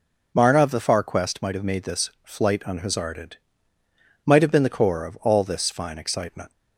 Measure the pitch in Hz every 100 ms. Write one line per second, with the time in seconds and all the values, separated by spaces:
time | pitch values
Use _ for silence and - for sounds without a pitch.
0 | _ _ _ 123 120 147 143 123 - 110
1 | - 95 90 - 98 95 98 95 90 87
2 | - _ - - 107 101 - 90 95 98
3 | 82 82 80 - _ _ _ _ _ _
4 | _ _ - 147 151 151 131 - 107 82
5 | 82 - 117 107 98 85 - - 87 78
6 | - - 85 - 87 _ _